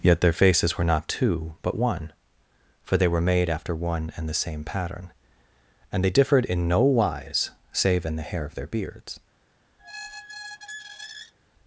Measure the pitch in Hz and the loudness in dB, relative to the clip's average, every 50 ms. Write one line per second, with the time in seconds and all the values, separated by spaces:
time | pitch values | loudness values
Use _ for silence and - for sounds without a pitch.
0 | - 95 87 82 - 87 82 - 98 95 90 - - 85 - - 90 82 80 78 | 6 6 6 6 4 2 4 6 4 6 6 4 0 0 0 0 2 2 2 0
1 | - - - - 135 113 87 80 80 82 80 _ - 90 - 101 120 120 98 82 | 0 -6 -2 0 0 0 2 0 -4 -8 -10 _ -4 -4 -2 0 0 -2 -2 -4
2 | 82 80 - _ _ _ _ _ _ _ _ _ _ _ _ _ _ - 95 87 | -6 -10 -12 _ _ _ _ _ _ _ _ _ _ _ _ _ _ -2 2 2
3 | 92 87 85 85 85 90 90 90 90 85 80 76 - - 85 80 85 85 85 82 | 4 4 4 2 2 4 4 2 2 2 -2 -4 -4 -6 -4 -2 -2 -2 -2 -2
4 | 80 80 - - 80 80 78 - - 85 80 76 78 - - 98 90 87 - - | -4 -6 -6 -6 -6 -4 -4 -4 -4 -4 -6 -6 -8 -6 -4 -4 -4 -4 -8 -10
5 | 92 90 - _ _ _ _ _ _ _ _ _ _ _ _ _ _ _ - 92 | -12 -16 -18 _ _ _ _ _ _ _ _ _ _ _ _ _ _ _ -2 0
6 | 90 95 95 135 135 - 143 131 117 - 95 87 85 85 87 95 123 143 135 120 | 0 4 4 4 4 6 4 2 4 2 0 0 2 2 4 4 4 4 4 4
7 | 107 87 76 71 67 - - - - - - _ _ _ - - - 95 90 90 | 2 2 0 -4 -10 -6 -6 -6 -6 -6 -10 _ _ _ -6 0 2 2 2 2
8 | 85 82 78 80 80 - - 85 76 73 - 69 67 - - 113 95 71 - - | 0 -2 -4 -4 -4 -4 -4 -4 -4 -4 -6 -8 -8 -4 -4 -4 -4 -6 -8 -14
9 | _ - - - _ _ _ _ _ _ _ _ _ _ _ _ 807 807 831 855 | _ -16 -18 -18 _ _ _ _ _ _ _ _ _ _ _ _ -20 -18 -16 -14
10 | 831 831 831 831 831 807 831 831 831 831 807 807 - - 807 - 855 831 855 855 | -14 -14 -14 -16 -18 -16 -16 -16 -14 -14 -16 -16 -16 -16 -16 -16 -16 -18 -18 -16
11 | 427 427 - - - - _ _ _ _ _ _ _ | -16 -16 -16 -18 -18 -20 _ _ _ _ _ _ _